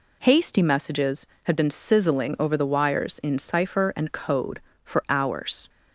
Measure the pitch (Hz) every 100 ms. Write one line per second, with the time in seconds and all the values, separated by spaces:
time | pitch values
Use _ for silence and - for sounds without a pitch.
0 | _ _ 254 302 - - 165 139 - 147
1 | 139 135 - _ - 160 151 - - 214
2 | 175 135 127 - 156 147 139 143 147 143
3 | - - 151 135 - 170 185 196 190 -
4 | 156 - - 139 - - _ _ - -
5 | - 143 139 80 - - - _ _